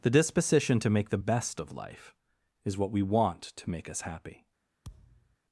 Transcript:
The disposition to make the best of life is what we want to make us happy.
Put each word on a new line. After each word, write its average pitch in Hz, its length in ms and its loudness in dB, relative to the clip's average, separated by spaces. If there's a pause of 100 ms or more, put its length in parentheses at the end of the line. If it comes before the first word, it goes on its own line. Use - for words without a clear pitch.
The - 80 2
disposition 147 680 4
to 117 100 0
make 104 200 2
the 107 80 0
best 120 420 -2
of - 140 -10
life - 420 -14 (480)
is 95 140 -4
what 101 120 -2
we 101 120 0
want 98 400 0
to - 280 -12
make 80 200 -8
us - 120 -10
happy. - 440 -14 (1080)